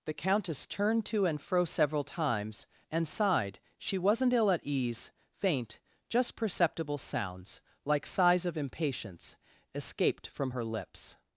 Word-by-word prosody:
The 155 - -3
countess 185 0 0
turned 220 +2 +1
to 210 -4 +2
and 155 -5 0
fro 180 +4 +2
several 150 -3 +1
times, 115 - -2 0.2
and 165 +1 0
sighed; 150 - +1 0.2
she 195 - -2
wasn't 225 +7 +3
ill 225 -4 +5
at 175 - +1
ease; 125 -5 -2 0.2
faint, 130 - -1 0.3
just 245 +1 +2
perceptible 165 -8 0
sounds, 95 -8 -5 0.2
like 150 0 +2
sighs 180 -1 +4
of 175 -2 -2
impatience, 135 - -4 0.4
escaped - - -1
from 135 -2 -3
her 125 -2 -3
lips. 110 -1 -7
155 Hz, 145 wpm, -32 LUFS, 130-190 Hz, 0.4 s, ill